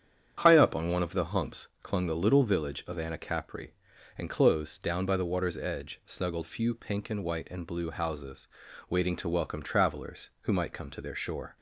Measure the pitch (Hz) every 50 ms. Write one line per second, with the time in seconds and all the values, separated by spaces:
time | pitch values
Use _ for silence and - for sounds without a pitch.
0 | _ _ _ _ _ _ _ - - 165 165 156 120 - - 80 82 85 87 87
1 | 87 82 - 92 82 85 98 95 73 - - - - _ _ _ - - - 90
2 | 90 85 80 85 90 107 131 143 131 104 101 82 76 71 71 - - - 90 85
3 | 80 82 82 - - - 85 80 - - - - - - _ _ _ _ _ -
4 | - - - - 95 82 - - 139 123 87 78 78 - - - - 92 85 90
5 | 95 92 95 92 90 85 90 90 90 90 - - 76 90 85 71 73 - - _
6 | _ - - - 92 90 82 85 80 - - - 113 120 117 - - - 101 101
7 | 101 - 110 104 90 82 82 82 80 - 90 90 82 - 85 87 82 82 78 -
8 | 85 82 78 73 71 67 67 - - _ - - - - - - - _ 90 90
9 | 87 90 87 - - 87 85 85 80 - - 78 71 - - 101 95 82 76 73
10 | 67 - - - - - _ _ _ - 101 92 82 - - - 82 69 - -
11 | 73 71 69 - - - 82 71 69 - - _